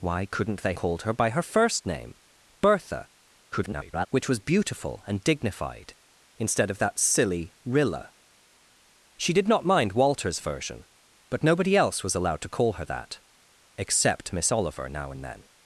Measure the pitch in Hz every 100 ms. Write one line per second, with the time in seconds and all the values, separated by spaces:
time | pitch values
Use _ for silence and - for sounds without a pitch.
0 | 90 87 101 - 104 98 98 87 87 85
1 | 110 117 113 135 - 220 226 - - 139
2 | 117 - _ _ _ _ 202 202 - 60
3 | - _ _ _ _ - 92 73 - 87
4 | 90 135 - 120 - 190 202 - 80 57
5 | - 101 - 151 110 - 71 57 - -
6 | _ _ _ _ 104 - 101 98 104 -
7 | - - 110 87 82 _ 127 135 135 69
8 | - _ _ _ _ _ _ _ _ _
9 | _ - - 175 202 208 175 185 107 104
10 | 139 139 95 80 80 69 - 58 - _
11 | _ _ _ 123 151 170 190 196 120 -
12 | 95 87 87 78 - - 120 - 78 64
13 | 57 - _ _ _ _ _ - 98 -
14 | 117 - - 90 - 113 85 69 65 73
15 | 69 67 127 107 - _